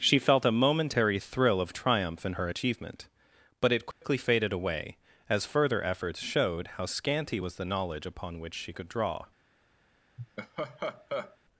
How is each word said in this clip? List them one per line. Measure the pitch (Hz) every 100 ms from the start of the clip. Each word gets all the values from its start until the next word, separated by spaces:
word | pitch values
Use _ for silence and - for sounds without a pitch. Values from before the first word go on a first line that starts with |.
She | - 139
felt | - 135
a | 123
momentary | 113 135 156 156 123 107 98
thrill | - 127 127 95
of | 87
triumph | - 127 113 87 82
in | 95
her | 90 87
achievement, | - 127 113 82 - - _ _ _ _ _
but | 123
it | 117
quickly | - - - 135
faded | - 117 104
away, | 95 92 78 - - _ _ _
as | 104
further | - 147 143 110
efforts | 90 92 87 80
showed | - 151 107 82 90
how | -
scanty | 92 - - 147 151 104
was | 90
the | -
knowledge | 90 98 90 78
upon | 90 - 90 85
which | 82
she | - -
could | 85 85
draw. | 117 101 80 - _ _ _ _ _ _ _ _ - 120 - - - 143 - 151 - _ 185 - _ _